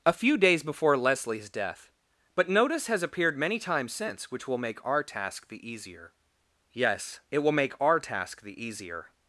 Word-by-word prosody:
"A 170 - +6
few 250 - +3
days 180 - +6
before 150 -1 +2
Leslie's 115 -5 0
death. - - -7 0.4
But 185 0 +2
notice 250 - +3
has 220 -6 0
appeared 165 -3 +1
many 170 +11 0
times 150 - -2
since 215 - -6
which 125 - -9
will 130 -2 -1
make 115 -3 -6
our 150 +1 +1
task 100 -9 -8
the 110 - -14
easier." 95 -7 -13 0.6
"Yes, - - -1
it 145 - +1
will 150 +1 +3
make 140 -3 +1
our 165 +3 +5
task 95 -10 -6
the 100 -2 -16
easier." 100 -7 -9
145 Hz, 180 wpm, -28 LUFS, 115-175 Hz, 0.6 s, A